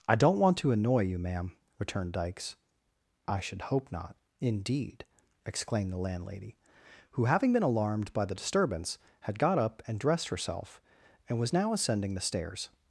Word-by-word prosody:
"I 110 Hz, -, +7 dB
don't 175 Hz, -, +6 dB
want 190 Hz, -2 st, +7 dB
to 140 Hz, -, +3 dB
annoy 120 Hz, +1 st, +4 dB
you, 95 Hz, -1 st, -2 dB
ma'am," 90 Hz, 0 st, -5 dB, 0.2 s
returned 90 Hz, -3 st, -4 dB
Dykes. 90 Hz, 0 st, -4 dB, 0.7 s
"I 100 Hz, -1 st, 0 dB
should 95 Hz, +1 st, -6 dB
hope 135 Hz, 0 st, -1 dB
not, -, -, -9 dB, 0.2 s
indeed!" 120 Hz, +1 st, -2 dB, 0.4 s
exclaimed 100 Hz, -5 st, -2 dB
the -, -, -6 dB
landlady, 95 Hz, +2 st, -7 dB, 0.5 s
who, 120 Hz, -, +1 dB
having 245 Hz, -, +5 dB
been 245 Hz, -3 st, +5 dB
alarmed 105 Hz, -, +1 dB
by 105 Hz, -, 0 dB
the 95 Hz, -1 st, -6 dB
disturbance, 100 Hz, -, 0 dB, 0.2 s
had 105 Hz, 0 st, -6 dB
got -, -, +5 dB
up 110 Hz, -1 st, -1 dB
and 110 Hz, -2 st, -4 dB
dressed 160 Hz, +8 st, +2 dB
herself, -, -, -5 dB, 0.5 s
and 120 Hz, -1 st, -1 dB
was 120 Hz, 0 st, 0 dB
now 195 Hz, +5 st, +3 dB
ascending 105 Hz, -, +1 dB
the 95 Hz, -, -6 dB
stairs. -, -, -3 dB
105 Hz, 165 wpm, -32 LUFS, 95-130 Hz, 0.7 s, I